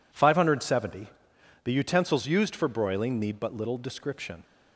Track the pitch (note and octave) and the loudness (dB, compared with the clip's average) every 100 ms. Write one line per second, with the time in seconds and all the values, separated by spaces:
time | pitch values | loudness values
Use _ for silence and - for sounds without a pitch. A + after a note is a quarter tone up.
0 | _ - D3 D#3 E3 C#3 - B2+ G#2 F#2 | _ 4 4 6 4 2 2 0 0 -10
1 | G#2+ - _ _ - _ - B2+ C3+ F3+ | -16 -20 _ _ -20 _ -2 -2 2 2
2 | F3+ C#3+ B2+ F3+ G#3+ - D#3 A2+ G2+ F#2+ | 2 0 2 0 0 -2 -4 0 0 0
3 | A#2 A#2+ G#2 G#2 A2+ A#2+ A2 B2 B2 - | 0 -2 -4 -4 -6 -4 -6 -6 -8 -8
4 | C#3+ C3 - E2+ - _ _ | -8 -8 -12 -14 -18 _ _